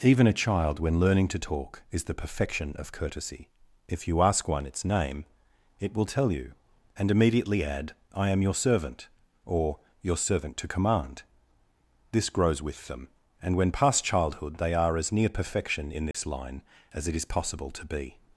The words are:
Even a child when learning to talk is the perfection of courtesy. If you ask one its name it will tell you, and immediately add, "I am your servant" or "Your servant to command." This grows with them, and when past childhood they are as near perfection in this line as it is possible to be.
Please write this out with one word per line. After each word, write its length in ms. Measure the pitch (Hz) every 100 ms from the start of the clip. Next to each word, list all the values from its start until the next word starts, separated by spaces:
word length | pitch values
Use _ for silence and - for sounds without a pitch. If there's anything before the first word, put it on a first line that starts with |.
Even 220 | 127 131
a 80 | 117
child 460 | 98 - 92 80 73
when 200 | 80 85
learning 280 | 92 95 95
to 100 | 85
talk 460 | - 76 67 - -
is 140 | 85
the 100 | -
perfection 580 | - 78 - 98 - 76
of 160 | 71 71
courtesy. 580 | - 78 76 - 65 - _ - _ -
If 200 | 110 -
you 160 | 82
ask 240 | 92 98 -
one 180 | 73
its 180 | 69 -
name 420 | 90 101 71 69 76 _ _ _ _ _
it 140 | 98
will 120 | 107
tell 280 | 104 - 135
you, 200 | 76 62 - _ _ _ -
and 140 | 98
immediately 520 | 104 113 117 - 104
add, 300 | 73 69 76 - _
"I 160 | 98 98
am 120 | 95
your 120 | 98
servant" 560 | 92 135 113 71 62 - _ _ _ -
or 340 | 85 78 73 _ _
"Your 140 | 90 85
servant 400 | - 92 73 -
to 100 | -
command." 560 | - 101 107 65 67 - _ _ _ _ _ _ _ _
This 180 | 113 -
grows 320 | - 87 73
with 260 | 76 - -
them, 220 | 64 65 _ _ _
and 160 | 87 90
when 140 | 92
past 340 | - 139 - -
childhood 500 | 92 78 - 76 78
they 160 | 82
are 220 | 85 82 82
as 160 | 78
near 180 | 107 110
perfection 640 | - 92 107 - - 73
in 160 | 71 78
this 200 | - 78
line 360 | 67 64 67 _ - _
as 140 | - 78
it 80 | 80
is 80 |
possible 480 | - - - 71 69
to 120 | -
be. 340 | 73 76 67 - _